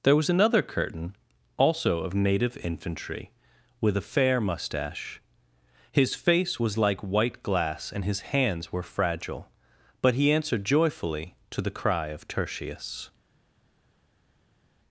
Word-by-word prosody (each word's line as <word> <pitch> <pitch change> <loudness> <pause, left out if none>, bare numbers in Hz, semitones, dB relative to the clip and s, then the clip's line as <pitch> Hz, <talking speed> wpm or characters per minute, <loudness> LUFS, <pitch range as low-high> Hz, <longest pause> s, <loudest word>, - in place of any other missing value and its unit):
There 140 +2 +8
was 150 +1 +2
another 215 +4 +5
curtain, 85 +4 -4 0.4
also 85 - +3
of 95 +2 -4
Native 100 +5 +2
Infantry, 85 +3 -6 0.5
with 105 -3 +2
a 100 - +1
fair 130 +2 +2
mustache; 75 -6 -4 0.7
his 135 -2 +3
face 175 -5 +2
was 115 -3 0
like 100 -3 +2
white 105 +4 0
glass, 85 -5 -1
and 100 -2 -5
his 100 -1 -1
hands 105 -13 0
were 90 0 -3
fragile, 85 -1 -3 0.5
but 130 -1 +6
he 145 +4 +4
answered 150 -9 +1
joyfully 90 - +1
to - - -4
the - - -2
cry 80 -2 -1
of 75 -1 -11
Tertius. - - -5
100 Hz, 130 wpm, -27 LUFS, 85-130 Hz, 0.7 s, There